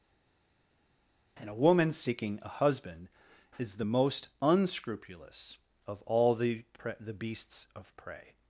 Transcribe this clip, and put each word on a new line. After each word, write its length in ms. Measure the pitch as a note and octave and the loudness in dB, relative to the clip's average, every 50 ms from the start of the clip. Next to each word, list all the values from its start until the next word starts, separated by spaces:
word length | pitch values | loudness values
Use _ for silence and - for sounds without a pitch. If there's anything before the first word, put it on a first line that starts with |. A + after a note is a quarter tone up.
| _ _ _ _ _ _ _ _ _ _ _ _ _ _ _ _ _ _ _ _ _ _ _ _ _ _ _ - | _ _ _ _ _ _ _ _ _ _ _ _ _ _ _ _ _ _ _ _ _ _ _ _ _ _ _ -16
And 100 | G#2+ G#2 | -14 -10
a 40 | G#2 | -2
woman 380 | A2+ C3+ E3 F3+ F3 D#3+ D#3+ | 4 6 6 8 6 4 2
seeking 480 | D3 - - B2+ A#2 - A2 G#2 G2+ G#2 | 0 -2 -2 -2 -2 -2 -4 -4 -4 -6
a 60 | - | -10
husband 640 | - - - C#3+ D3 C#3 A2+ - F2+ E2 E2 F2 - _ _ _ _ - _ _ _ - | -14 -2 2 2 2 2 2 -8 -14 -14 -14 -18 -20 _ _ _ _ -20 _ _ _ -8
is 180 | - B2 G#2 F#2+ | -8 -8 -8 -4
the 100 | G#2 A2+ | -4 -2
most 440 | G#2 A#2 B2+ C3+ C#3 - - - - _ _ | 0 4 4 2 2 0 -4 -12 -14 _ _
unscrupulous 1160 | C3+ D3+ E3+ G3 G3 F3+ - - - A#2+ G#2+ - - - F#2 E2+ C#2+ - - - - - - _ _ _ _ _ _ | 4 4 4 4 4 0 -2 -6 -8 -8 -10 -10 -10 -18 -20 -20 -20 -18 -14 -14 -14 -14 -16 _ _ _ _ _ _
of 160 | - G#2 G2+ | -12 -12 -10
all 320 | - - A2+ A#2 A#2+ A#2+ A#2 | -6 0 2 4 6 6 4
the 300 | A2 A#2+ A#2+ A#2 A2+ A#2 _ _ - | 4 0 -2 -2 -4 -10 _ _ -10
pre 140 | - A#2 G#2 - | -10 -10 -10 -8
the 140 | G#2+ G#2+ A2 | -12 -12 -10
beasts 540 | F2+ A2+ A2+ A2 - - - - - - _ _ | -8 -8 -8 -8 -8 -12 -14 -14 -16 -16 _ _
of 220 | G2+ F#2+ - _ | -18 -18 -18 _
prey. 400 | - - F2+ E2 - - - _ _ _ | -18 -16 -16 -16 -16 -18 -20 _ _ _